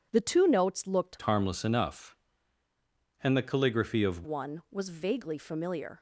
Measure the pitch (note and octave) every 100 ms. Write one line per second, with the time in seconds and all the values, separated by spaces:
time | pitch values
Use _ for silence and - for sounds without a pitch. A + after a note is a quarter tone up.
0 | _ A3+ - F4 F#4 G#3 F#3 - F#3+ F#3+
1 | F3 - - G#2 G2 F2+ A2+ A#2 E2 -
2 | - _ _ _ _ _ _ _ _ _
3 | _ _ C3+ C3 B2 C#3 C3+ A2+ G#2 A2+
4 | G2+ F2 A2+ D3 C#3 D#3 _ G3 F#3+ E3
5 | F#3 B3+ E3 D3+ - D#3+ E3+ E3+ - -